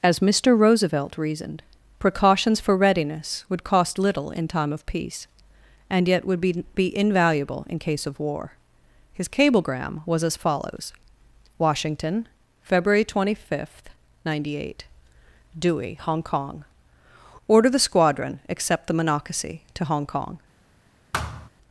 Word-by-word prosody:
As 175 0 +4
Mister 210 +6 +5
Roosevelt 205 -10 +4
reasoned, 155 0 -6 0.4
precautions 195 +2 +4
for 200 - +2
readiness 165 -6 +1
would 185 -3 -4
cost 180 -1 +2
little 200 +1 0
in 165 -1 -4
time 155 -3 -2
of 150 -1 -11
peace, - - -7 0.6
and 180 -1 +2
yet 180 -1 +3
would 185 -2 -1
be 180 -2 -1
be 185 -3 0
invaluable 170 -8 +2
in 170 - -5
case 155 -2 -4
of 140 -1 -9
war. 150 -1 -6 0.6
His 185 - -6
cablegram 195 - +2
was 165 -1 0
as 165 - 0
follows: - - -4 0.6
"'Washington, 155 +7 -1 0.4
February 205 +4 +3
twenty 205 0 -2
fifth, 150 0 -8 0.3
ninety 150 -1 -4
eight. 145 - -10 0.7
"'Dewey, 170 -1 -2
Hong 160 0 -2
Kong: 140 -1 -5 0.8
"'Order 225 +4 +8
the 275 +1 +2
squadron, 160 - +3
except 170 -1 -2
the 175 - -1
Monocacy, 160 0 -2
to 180 - -4
Hong 150 -3 -2
Kong. - - -7
170 Hz, 130 wpm, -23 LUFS, 155-195 Hz, 0.8 s, Order